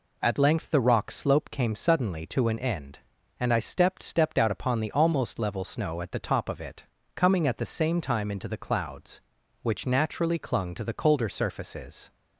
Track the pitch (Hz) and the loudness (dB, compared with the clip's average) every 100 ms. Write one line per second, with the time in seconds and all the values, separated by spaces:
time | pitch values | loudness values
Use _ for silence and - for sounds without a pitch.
0 | _ _ 117 117 143 160 - 143 117 113 | _ _ 0 4 4 4 2 2 4 2
1 | - - 143 143 - - 117 110 - 160 | 2 -2 2 2 2 -2 -2 0 2 2
2 | 113 82 82 - 113 113 127 87 69 - | 2 -4 -4 0 0 0 -2 -4 -8 -18
3 | _ _ _ _ 123 117 - - 180 - | _ _ _ _ 0 0 0 2 2 2
4 | - - 156 - 113 101 135 117 110 139 | -2 0 2 2 2 0 -2 0 0 2
5 | 165 156 117 - 107 98 92 - 92 85 | 2 2 -2 -2 -2 -2 -4 -4 -4 -4
6 | 87 120 - 131 - 80 82 - _ _ | -4 -6 0 -2 0 -6 -8 -12 _ _
7 | _ - 185 185 151 - 113 - 160 175 | _ 2 2 4 2 0 -4 0 0 0
8 | - 117 104 98 - 107 - 107 78 71 | 0 -2 -2 -4 -6 -8 -2 -2 -2 -10
9 | - - _ _ _ _ 117 107 127 127 | -14 -16 _ _ _ _ -2 -2 0 2
10 | 156 - 165 170 - 110 90 87 107 - | 0 0 -2 -2 0 -2 0 -4 -6 0
11 | 151 147 113 - 107 - 82 76 65 - | 2 2 0 0 -2 -2 -8 -8 -10 -12
12 | - _ _ | -12 _ _